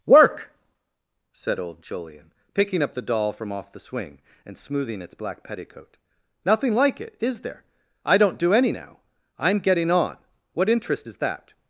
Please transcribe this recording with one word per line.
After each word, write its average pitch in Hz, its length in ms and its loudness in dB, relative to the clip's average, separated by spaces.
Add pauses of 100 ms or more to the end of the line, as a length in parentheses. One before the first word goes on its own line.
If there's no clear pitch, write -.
"Work!" - 460 6 (800)
said - 280 -4
old 85 220 -8
Jolyon, 80 520 -12 (200)
picking 196 280 0
up 143 120 -2
the 127 80 -6
doll 107 300 0
from 104 200 -10
off 101 200 -10
the 98 80 -18
swing, 82 420 -10 (240)
and 101 120 -16
smoothing 123 440 -6
its 87 120 -14
black 101 300 -8
petticoat. 90 540 -14 (460)
"Nothing 220 300 2
like 262 260 2
it, - 200 -12
is 240 220 -4
there? - 220 -10 (400)
I 165 140 2
don't 196 220 2
do 175 140 2
any 240 180 2
now. 80 320 -8 (380)
I'm 190 200 0
getting 170 320 0
on. 135 280 0 (340)
What 185 160 0
interest 226 400 -2
is 110 120 -16
that?" - 360 -6 (160)